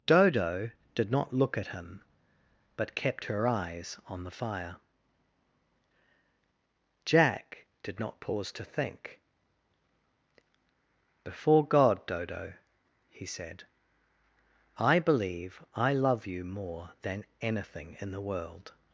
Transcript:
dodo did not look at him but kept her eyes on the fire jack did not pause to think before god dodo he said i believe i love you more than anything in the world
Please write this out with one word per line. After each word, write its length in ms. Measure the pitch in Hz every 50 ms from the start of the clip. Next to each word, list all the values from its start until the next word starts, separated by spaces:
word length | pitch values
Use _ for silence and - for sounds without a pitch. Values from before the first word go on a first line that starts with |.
| _
dodo 640 | - 160 180 196 190 143 110 90 82 87 92 107 113 - _ _ _ _
did 160 | - 110 98
not 200 | 123 139 - -
look 260 | 131 127 131 - -
at 100 | 110 98
him 340 | - - 92 87 85 92 95 _ _ _ _ _ _ _ _ _ _ _ _ _ _ _
but 180 | - 110 - _
kept 320 | - - 139 - - -
her 200 | - 110 104 113
eyes 520 | 123 120 104 90 85 85 85 85 - - - _ -
on 160 | 98 92 90
the 60 | 90
fire 460 | - - 120 113 104 92 87 85 87 - _ _ _ _ _ _ _ _ _ _ _ _ _ _ _ _ _ _ _ _ _ _ _ _ _ _ _ _ _ _ _ _ _ _ _ _ _ _ _ _ _ _ _ _ _
jack 640 | - 156 160 160 127 98 - - _ - - - _ _ _
did 180 | - - 90 -
not 200 | 110 - - _
pause 300 | - - 113 104 95 -
to 120 | - - 98
think 560 | - - - 139 98 - - - - - _ _ _ _ _ _ _ _ _ _ _ _ _ _ _ _ _ _ _ _ _ _ _ _ - _ _ _ _ _ _ _ _ _ _ _ _ _ _ _ _
before 440 | _ - 90 - - 151 156 156 147
god 400 | 147 - 143 139 120 101 87 -
dodo 480 | - 92 85 90 - 85 87 90 90 90 - _ _ _ _ _ _ _ _ _ _
he 160 | _ - 98
said 380 | - - - 87 82 90 92 - _ _ _ _ _ _ _ _ _ _ _ _ _ _ _ _ _ _ _ _ _ _ -
i 220 | 113 127 156 175
believe 640 | 165 170 151 120 101 92 87 87 87 92 - - - _ _
i 180 | 110 117 131
love 340 | 139 135 131 135 127 110 -
you 200 | 98 90 90 90
more 480 | 90 95 101 98 87 85 82 87 - - _
than 240 | - 98 95 104 - _ _ _
anything 560 | - 113 113 101 95 - - 82 76 85 - -
in 100 | 104 98
the 120 | 95 98
world 500 | 101 101 98 90 82 82 85 90 - - - _ _ _